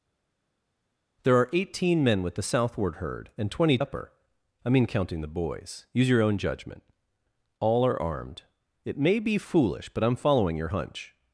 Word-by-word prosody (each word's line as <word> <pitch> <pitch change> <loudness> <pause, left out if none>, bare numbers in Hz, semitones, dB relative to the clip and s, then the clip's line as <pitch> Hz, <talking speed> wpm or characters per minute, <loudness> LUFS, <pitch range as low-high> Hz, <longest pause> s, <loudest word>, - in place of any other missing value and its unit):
There 125 -1 +6
are 125 0 +4
eighteen 175 -2 +1
men 110 -8 +3
with 90 - -5
the 105 - -4
southward 105 -6 -1
herd, - - -9
and 105 -1 -5
twenty 155 -7 +3
upper. 140 -1 -6 0.5
I 120 - -1
mean, 130 -3 +5
counting 90 -5 -3
the 75 - -7
boys. 80 +1 -7
Use 125 +1 +3
your 120 -3 +5
own 105 -2 +2
judgment. - - -6 0.8
All 115 +4 +3
are 125 - +1
armed. 65 -7 -7 0.4
It - - -7
may 175 +10 +3
be 220 -2 0
foolish, 190 - 0
but 110 - -5
I'm 120 +2 +2
following 120 - +2
your 80 +1 -4
hunch." - - -7
120 Hz, 170 wpm, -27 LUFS, 95-140 Hz, 0.8 s, There